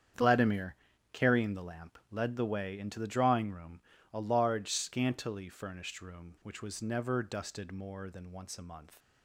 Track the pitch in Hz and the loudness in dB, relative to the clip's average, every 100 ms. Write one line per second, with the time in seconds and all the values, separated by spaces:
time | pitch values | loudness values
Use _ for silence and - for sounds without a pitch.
0 | _ - 120 120 113 101 92 - _ _ | _ 4 8 8 6 4 -4 -10 _ _
1 | _ - 127 123 107 98 90 82 82 - | _ 4 6 6 4 -4 -8 -12 -14 -18
2 | _ 104 120 120 113 104 95 98 101 110 | _ -2 -2 0 0 0 -4 -6 -6 -6
3 | 110 123 127 120 107 90 82 85 _ - | -2 4 6 6 2 -6 -12 -16 _ -20
4 | _ 110 107 120 117 113 98 - - 127 | _ -8 2 4 4 0 -2 -4 -2 0
5 | 127 123 117 101 92 - 101 90 87 - | 0 0 -6 -8 -10 -10 -10 -8 -10 -10
6 | 92 87 85 85 104 - 104 - 110 117 | -14 -14 -16 -16 -16 -10 -10 -6 -2 -2
7 | 123 127 107 104 - - 92 95 98 95 | 0 -2 0 -6 -6 -10 -8 -8 -8 -8
8 | 98 90 90 92 92 - 87 82 71 - | -10 -12 -12 -12 -12 -12 -12 -14 -16 -20
9 | _ _ | _ _